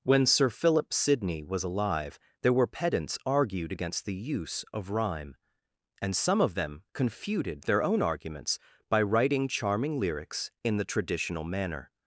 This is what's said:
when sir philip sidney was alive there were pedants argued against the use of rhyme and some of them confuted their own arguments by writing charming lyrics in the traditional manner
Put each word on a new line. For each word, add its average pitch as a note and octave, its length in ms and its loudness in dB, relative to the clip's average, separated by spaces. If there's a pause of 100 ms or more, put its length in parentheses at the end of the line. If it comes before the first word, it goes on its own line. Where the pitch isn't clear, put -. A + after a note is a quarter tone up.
when C3+ 220 6
sir C3 240 4
philip D#3+ 440 2
sidney F#2+ 500 0
was F2+ 200 -4
alive F2+ 540 -2 (240)
there B2 160 4
were B2+ 80 6
pedants A2+ 600 -2
argued F#2+ 460 0
against F2 340 -6
the G2+ 80 -4
use G2+ 580 -6
of G2 180 -6
rhyme E2+ 440 -2 (640)
and G2 140 -2
some G3 260 2
of A2+ 140 2
them D2+ 300 -4 (100)
confuted B2 680 -2
their G#2 200 2
own G3 180 0
arguments D#2+ 600 -4 (280)
by A2 140 4
writing C3 460 4
charming B2 500 0
lyrics D#2 540 -4 (100)
in G#2+ 140 0
the G#2 80 0
traditional F2 580 -2
manner E2+ 480 -4 (180)